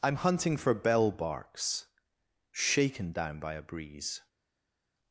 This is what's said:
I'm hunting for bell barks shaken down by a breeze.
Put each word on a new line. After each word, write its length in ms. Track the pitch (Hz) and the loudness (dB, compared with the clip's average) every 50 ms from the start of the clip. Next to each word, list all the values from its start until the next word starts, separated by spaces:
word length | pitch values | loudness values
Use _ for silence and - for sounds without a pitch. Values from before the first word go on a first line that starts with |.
| - | 2
I'm 120 | 139 143 | 0 0
hunting 420 | 131 - 180 180 170 - 170 156 | 4 2 2 2 4 2 0 0
for 160 | 143 - 135 117 | 2 2 2 2
bell 380 | 104 - 117 117 117 110 107 | 4 4 4 6 6 4 4
barks 720 | 95 - 85 82 73 64 - _ - - - - - - - _ _ _ _ _ _ _ _ _ _ _ _ _ | 2 0 -4 -4 -4 -6 -8 _ -10 -6 -4 -4 -4 -6 -8 _ _ _ _ _ _ _ _ _ _ _ _ _
shaken 600 | _ - - - - 147 139 135 - - 98 85 | _ -4 -2 2 4 4 2 2 0 -4 -6 -4
down 280 | 82 87 82 78 76 78 | -4 -4 -4 -4 -6 -8
by 140 | 76 78 | -8 -8
a 100 | 78 76 | -8 -8
breeze. 600 | 73 - 85 82 78 73 73 73 69 - - - _ _ _ _ _ _ _ _ _ _ _ _ _ _ _ _ _ _ | -10 -10 -10 -10 -10 -10 -12 -10 -10 -10 -10 -10 _ _ _ _ _ _ _ _ _ _ _ _ _ _ _ _ _ _